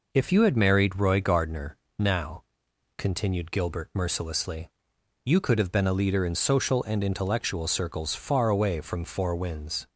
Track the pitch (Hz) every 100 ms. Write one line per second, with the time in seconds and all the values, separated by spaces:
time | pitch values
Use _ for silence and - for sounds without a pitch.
0 | _ 135 - 190 226 120 98 98 98 95
1 | 98 95 95 87 80 80 73 - _ -
2 | 101 92 76 85 _ _ _ _ _ -
3 | 101 90 101 90 82 95 87 82 76 98
4 | 90 - 82 80 - 80 82 _ _ _
5 | _ _ - 180 - 110 92 101 98 92
6 | 98 95 90 82 - 135 - 127 - 107
7 | 98 95 95 117 - 87 82 - 85 82
8 | 80 - - 139 117 101 104 82 - 87
9 | 82 - 90 85 90 78 76 - -